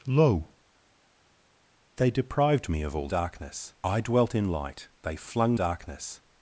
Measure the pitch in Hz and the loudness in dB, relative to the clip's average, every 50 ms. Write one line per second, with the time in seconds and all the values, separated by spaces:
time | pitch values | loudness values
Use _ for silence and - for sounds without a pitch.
0 | _ 131 127 147 160 139 104 82 80 - _ _ _ _ _ _ _ _ _ _ | _ 2 4 6 6 6 6 2 0 -6 _ _ _ _ _ _ _ _ _ _
1 | _ _ _ _ _ _ _ _ _ _ _ _ _ _ _ _ _ _ _ - | _ _ _ _ _ _ _ _ _ _ _ _ _ _ _ _ _ _ _ 2
2 | 127 127 - 135 127 - - 143 143 147 151 139 - - 82 78 76 73 71 78 | 2 2 2 0 -4 -2 0 2 4 4 2 2 0 -2 -2 -2 -2 -2 -4 -4
3 | 71 71 95 87 85 87 - - 80 67 - - - - _ _ - 92 98 113 | -4 -2 -2 -2 -2 -4 -8 -12 -16 -14 -12 -14 -16 -16 _ _ -4 -2 -2 -2
4 | 107 - 117 123 120 113 - 110 101 95 85 76 69 67 67 - - - _ _ | -2 2 2 2 2 4 2 0 0 0 0 -2 -4 -6 -10 -14 -20 -20 _ _
5 | - 80 80 - - - - 117 113 117 120 110 92 85 87 - - - 71 - | -8 -8 -8 -8 -12 -6 0 2 2 2 2 2 0 0 -2 -4 -8 -14 -14 -12
6 | - - - - _ _ _ _ | -14 -14 -16 -18 _ _ _ _